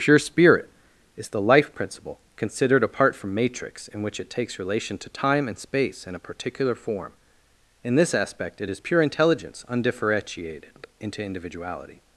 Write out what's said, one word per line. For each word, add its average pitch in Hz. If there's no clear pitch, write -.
Pure 151
spirit 147
is -
the 113
Life 127
principle -
considered 123
apart -
from 98
matrix -
in 104
which 104
it -
takes -
relation 101
to -
time 139
and 101
space -
in 92
a 87
particular -
form. 104
In 120
this 160
aspect 98
it 98
is 95
pure 170
intelligence 156
undifferentiated 107
into 107
individuality. 85